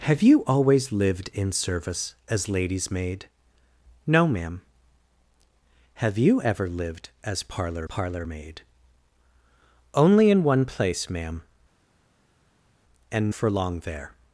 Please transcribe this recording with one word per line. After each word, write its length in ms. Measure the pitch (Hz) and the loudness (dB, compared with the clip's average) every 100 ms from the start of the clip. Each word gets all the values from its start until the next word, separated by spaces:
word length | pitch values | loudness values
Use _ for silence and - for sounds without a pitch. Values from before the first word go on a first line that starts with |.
Have 180 | - 147 | 0 4
you 200 | 226 302 - | 6 6 4
always 440 | 135 135 139 127 | 2 4 4 2
lived 380 | 104 98 90 - | 0 0 0 -8
in 200 | - 98 | -4 -4
service 640 | - - 87 90 87 - _ - | -2 -4 -4 -6 -8 -10 _ -6
as 220 | 110 104 | -4 -2
lady's 400 | 95 90 92 - | -2 -2 -4 -4
maid?" 400 | 92 90 95 - _ _ _ _ _ - _ - | -4 -4 -8 -14 _ _ _ _ _ -20 _ 2
"No, 200 | 160 170 | 2 4
ma'am." 360 | 98 82 90 _ _ _ _ _ _ _ _ _ _ _ _ _ - | 0 -4 -8 _ _ _ _ _ _ _ _ _ _ _ _ _ -4
"Have 160 | 113 101 | -4 2
you 240 | 143 262 | 2 4
ever 260 | 120 101 92 | 0 -2 -4
lived 440 | 87 85 82 - _ | -4 -6 -8 -18 _
as 200 | - 98 | -8 -8
parlor 440 | - - 87 85 | -8 -6 -4 -6
parlor 420 | 80 - 90 90 | -8 -6 -6 -6
maid?" 380 | 82 78 78 80 _ _ _ _ _ _ _ _ _ _ _ _ _ | -8 -12 -14 -20 _ _ _ _ _ _ _ _ _ _ _ _ _
"Only 360 | 139 160 208 214 | 2 6 6 6
in 140 | 196 | 6
one 200 | 151 131 | 4 2
place, 460 | 131 - 98 85 - | 0 -2 -2 -2 -6
ma'am, 320 | 90 80 80 - _ _ _ _ _ _ _ _ _ _ _ _ _ _ _ _ | -6 -6 -10 -14 _ _ _ _ _ _ _ _ _ _ _ _ _ _ _ _
and 200 | 113 107 | -2 -2
for 180 | - 113 | 0 0
long 300 | 98 92 87 | 0 -2 -6
there." 320 | 87 76 - _ _ | -8 -12 -14 _ _